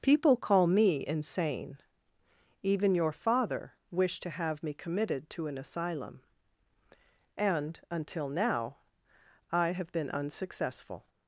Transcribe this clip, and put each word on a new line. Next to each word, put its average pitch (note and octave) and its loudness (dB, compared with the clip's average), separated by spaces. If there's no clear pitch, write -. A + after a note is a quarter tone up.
People C#4+ 6
call F#3+ 4
me F3+ 4
insane D3 -2
even G3 2
your E3 2
father A3 0
wished F3+ 0
to F3+ -6
have D#3+ -4
me D3+ -4
committed E3 -4
to D#3+ -6
an C#3+ -6
asylum. D3 -6
And, E3 -2
until D#3 -4
now, C#3 -2
I E3+ 2
have E3+ -6
been D#3 -2
unsuccessful. C#3+ -6